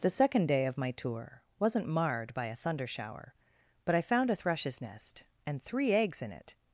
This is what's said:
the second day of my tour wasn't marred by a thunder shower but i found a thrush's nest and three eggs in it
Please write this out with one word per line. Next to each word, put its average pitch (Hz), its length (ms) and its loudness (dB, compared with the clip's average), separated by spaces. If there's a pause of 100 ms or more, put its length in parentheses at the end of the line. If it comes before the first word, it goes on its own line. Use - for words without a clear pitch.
the - 80 4
second 247 380 4
day 135 180 4
of 131 140 -2
my 127 100 0
tour 120 540 -6 (160)
wasn't 220 280 2
marred 135 460 -2
by 120 140 -4
a 110 80 -6
thunder 143 320 -4
shower - 480 -10 (480)
but - 100 2
i - 60 6
found 247 300 2
a 202 60 4
thrush's 165 460 -2
nest 107 440 -10 (240)
and 143 160 -6
three 262 320 0
eggs 208 280 2
in 107 120 -6
it - 240 -18 (160)